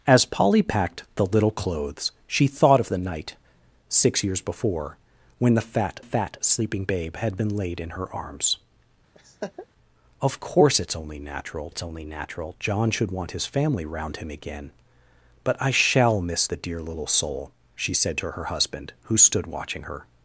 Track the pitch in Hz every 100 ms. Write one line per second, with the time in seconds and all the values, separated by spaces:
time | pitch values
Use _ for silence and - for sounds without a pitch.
0 | - 127 - - 196 220 - 107 87 -
1 | - - 95 107 107 - 92 82 71 73
2 | - _ - - 139 - 151 135 - 92
3 | 90 80 - - _ _ _ _ _ -
4 | 123 - 101 92 - - 113 85 73 -
5 | _ _ _ _ 123 113 - 123 98 -
6 | - 117 101 - - - 110 98 95 92
7 | 80 - 113 92 107 104 90 85 82 90
8 | 90 85 - - - - _ _ _ _
9 | _ _ - _ 202 - 427 _ _ _
10 | _ _ 135 - - 175 151 - 85 85
11 | 76 73 73 71 - 80 73 - 85 80
12 | 78 78 76 - 80 - - 101 113 -
13 | 101 92 85 - - 135 151 107 78 80
14 | 78 76 78 76 73 73 71 _ _ _
15 | _ _ _ _ - 127 135 123 - 135
16 | 120 104 87 85 - 82 90 82 80 78
17 | 73 - 76 67 69 _ _ - - -
18 | 95 73 85 - 82 82 - 71 71 -
19 | - 110 - 101 82 73 - 80 71 71
20 | - _